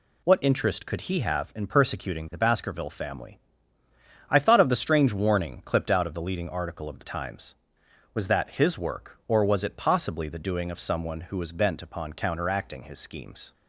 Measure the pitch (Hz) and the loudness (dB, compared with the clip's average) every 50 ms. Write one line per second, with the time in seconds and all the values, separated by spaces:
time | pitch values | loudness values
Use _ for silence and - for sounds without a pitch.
0 | _ _ _ _ _ 175 185 - - 139 131 - - 107 90 - - - - 90 | _ _ _ _ _ 4 4 6 6 2 2 4 2 0 0 -2 -6 -6 -6 -6
1 | - - 185 175 117 85 76 73 73 - _ 107 104 - - 143 135 - - 92 | -4 -4 -4 -2 0 -2 -2 -2 -4 -6 _ -8 -6 2 4 4 4 4 0 -4
2 | - 101 85 80 80 78 - 82 110 113 117 104 - - 82 87 78 76 - - | -4 -6 -4 -4 -6 -10 -2 0 2 2 2 0 -2 -6 -6 -6 -8 -8 -6 -8
3 | 80 71 69 62 57 52 - _ _ _ _ _ _ _ _ _ _ _ _ _ | -8 -8 -8 -10 -12 -16 -18 _ _ _ _ _ _ _ _ _ _ _ _ _
4 | _ _ - - - _ - 143 - - 233 220 170 131 127 - - - 156 151 | _ _ -20 -20 -6 _ 2 4 6 8 8 8 8 6 4 0 2 2 4 4
5 | 143 123 104 95 104 107 107 98 85 71 62 - - - - 104 - - 98 92 | 4 4 4 2 2 4 4 4 2 -2 -8 -12 -6 0 0 0 2 2 2 2
6 | 87 85 78 85 82 95 95 85 85 80 78 90 87 85 80 - 78 76 71 65 | 2 0 -2 -4 -4 -4 -4 -4 -4 -4 -4 -4 -4 -4 -6 -8 -8 -10 -10 -12
7 | - - - 80 69 60 53 - - - - _ _ _ _ _ _ _ _ _ | -14 -8 -8 -6 -6 -8 -10 -10 -12 -12 -12 _ _ _ _ _ _ _ _ _
8 | _ _ _ 113 98 95 110 90 - - - - 139 180 - - 87 78 60 - | _ _ _ -6 2 2 2 2 2 -2 0 2 2 2 2 -2 -4 -4 -6 -6
9 | - - - _ _ - 113 107 104 101 104 95 101 98 - - - 156 175 175 | -12 -18 -20 _ _ 0 2 4 4 4 2 2 0 -4 -6 -2 2 2 2 2
10 | - - 85 78 80 76 73 80 76 95 90 87 87 87 87 - - - 90 82 | 0 -2 -2 -4 -6 -4 -6 -4 -4 -2 -2 -2 -2 -4 -4 -4 -2 -2 -2 -2
11 | 82 82 80 82 85 - 101 92 87 82 85 85 104 98 85 - - - - 90 | -2 -4 -6 -8 -8 -6 -4 -4 -4 -6 -2 0 0 0 0 -4 -10 -10 -8 -8
12 | 80 78 78 - - 92 82 85 87 90 95 98 - - 73 65 62 - 73 - | -8 -8 -6 -4 -2 -2 -2 -2 -2 0 0 -2 -4 -6 -14 -14 -12 -14 -10 -10
13 | - - - 78 58 50 - - - - _ _ _ | -10 -10 -10 -12 -12 -12 -12 -12 -14 -14 _ _ _